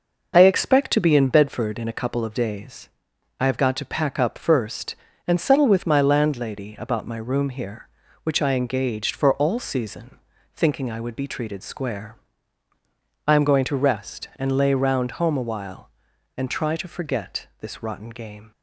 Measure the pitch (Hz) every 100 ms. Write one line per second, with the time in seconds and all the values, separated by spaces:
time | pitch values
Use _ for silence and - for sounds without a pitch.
0 | _ _ _ 175 190 185 - 262 - 214
1 | 165 147 131 151 139 - 110 107 113 -
2 | 123 123 110 104 113 101 104 - - _
3 | _ _ _ _ 135 127 135 131 135 -
4 | 151 - 120 - - 151 110 - - -
5 | _ _ - 175 - 285 277 190 170 147
6 | 139 147 151 127 117 101 101 - - 117
7 | - 113 113 135 139 127 101 104 - _
8 | _ _ - - 139 131 123 131 131 107
9 | - - 143 - 151 233 - 127 107 110
10 | 117 - _ _ _ - 160 143 127 113
11 | 117 113 139 - 113 98 - - 127 101
12 | 110 113 _ _ _ _ _ _ _ _
13 | _ _ - 151 147 139 127 139 135 104
14 | - - - - 135 135 139 135 135 131
15 | 123 - 170 147 117 110 98 92 - _
16 | _ _ _ - 131 - 156 160 170 -
17 | 160 123 92 - - _ 110 - 110 107
18 | 113 117 110 104 107 _